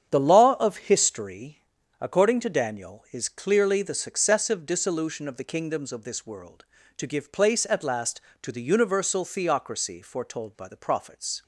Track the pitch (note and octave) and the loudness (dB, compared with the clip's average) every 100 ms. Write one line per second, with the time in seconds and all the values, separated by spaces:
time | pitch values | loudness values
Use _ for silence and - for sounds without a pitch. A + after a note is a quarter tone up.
0 | _ D3 C#3 G3 B3+ C4 A3 - - G3 | _ 2 8 10 10 6 0 -2 2 4
1 | - - G2+ F#2 C3+ - _ _ _ _ | 4 -2 -10 -12 -16 -18 _ _ _ _
2 | B2 F3 G3+ B3 A#3 D3 A2+ G#2 F2+ G2+ | -2 4 4 2 0 -2 -2 -6 -14 -18
3 | _ B2 - - F#3+ G3+ G3+ G3 F3+ C#3+ | _ -10 -8 -8 2 2 4 0 -2 -6
4 | - - - G#3 - G3+ D3 F3 G3 E3 | -6 -2 2 2 2 -4 -2 -2 -2 -2
5 | D#3+ - D3 B2+ C3+ D#3+ D#3+ D#3 C3+ A#2+ | -4 -6 -10 -8 -8 -6 -4 -6 -6 -10
6 | A2+ A2+ - G2 F2 E2 - _ _ - | -8 -10 -10 -14 -14 -20 -20 _ _ -12
7 | C#3 D3 - - G#3 A#3 - G#3 C#3+ B2 | -6 -6 -6 2 2 2 -2 -2 -2 -2
8 | A#2 - _ _ - B2 A#2+ G#3+ A3 G3 | -4 -8 _ _ -12 -8 0 2 2 0
9 | - F#3+ E3+ - F3 C#3 - G#2+ - F2 | 0 -2 -4 -4 0 0 -2 -8 -8 -10
10 | - B2+ A#2+ B2 A2 _ F#2 G#2 - C3+ | -10 -8 -8 -10 -10 _ -18 -12 -2 -2
11 | - - - - | -4 -12 -10 -10